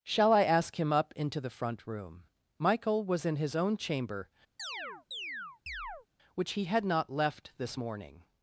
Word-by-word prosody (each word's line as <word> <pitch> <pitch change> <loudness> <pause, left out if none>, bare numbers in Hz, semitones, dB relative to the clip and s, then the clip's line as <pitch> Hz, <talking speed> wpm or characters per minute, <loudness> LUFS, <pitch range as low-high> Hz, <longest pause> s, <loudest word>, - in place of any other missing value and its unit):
'Shall 220 0 +6
I 205 -2 +9
ask 165 0 +3
him 150 -2 +2
up 150 +1 +4
into 150 0 -3
the 130 - -5
front 115 -2 -5
room?' 95 -6 -9 0.3
Michael 215 +5 +3
was 180 -4 0
in 160 -2 +2
his 150 0 -1
own 185 +7 +2
chamber, 120 - -3 2.1
which 180 -2 -1
he 200 -1 -1
had 225 +4 +2
not 160 -7 +2
left 150 +2 -1
this 130 0 -5
morning. 105 -8 -8
155 Hz, 155 wpm, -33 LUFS, 120-185 Hz, 2.1 s, I